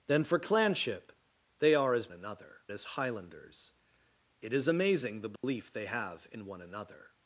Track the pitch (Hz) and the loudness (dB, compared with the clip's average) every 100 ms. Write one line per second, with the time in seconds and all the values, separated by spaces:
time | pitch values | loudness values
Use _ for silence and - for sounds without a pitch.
0 | - 147 147 170 - 214 220 175 - 95 | 4 2 4 0 4 4 4 4 0 -2
1 | - _ _ _ _ _ 151 151 135 120 | -10 _ _ _ _ _ 6 6 4 2
2 | 98 87 98 101 76 - - 101 - - | 0 -10 -12 -12 -16 -20 -10 -8 -6 -2
3 | 131 110 87 80 67 - - _ _ _ | -2 -4 -8 -16 -14 -14 -14 _ _ _
4 | _ _ _ _ 110 135 131 170 196 180 | _ _ _ _ -2 2 2 2 2 2
5 | 123 107 107 104 127 123 - 113 101 120 | 0 -4 -10 -4 -4 -4 -6 -8 -6 -4
6 | 98 85 - 113 98 92 87 101 104 71 | -6 -8 -14 -14 -12 -12 -10 -12 -12 -16
7 | - _ | -20 _